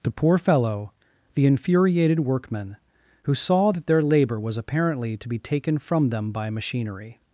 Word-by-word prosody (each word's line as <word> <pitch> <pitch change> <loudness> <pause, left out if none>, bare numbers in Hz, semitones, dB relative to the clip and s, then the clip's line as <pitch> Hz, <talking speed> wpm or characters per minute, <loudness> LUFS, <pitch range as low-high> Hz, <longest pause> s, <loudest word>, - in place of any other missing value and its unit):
The 125 - -1
poor 165 +8 +3
fellow 110 - 0 0.4
the 140 - +3
infuriated 165 +3 +3
workmen 115 -7 -4 0.5
who 140 - +1
saw 185 +8 +3
that 170 -7 -3
their 160 0 +4
labor 145 -7 +2
was 110 +1 -5
apparently 120 -2 -2
to 110 - -14
be 120 -1 -4
taken 145 +5 -2
from 150 0 0
them 110 -2 -4
by 110 0 -5
machinery. 110 0 -7
130 Hz, 165 wpm, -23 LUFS, 110-160 Hz, 0.5 s, their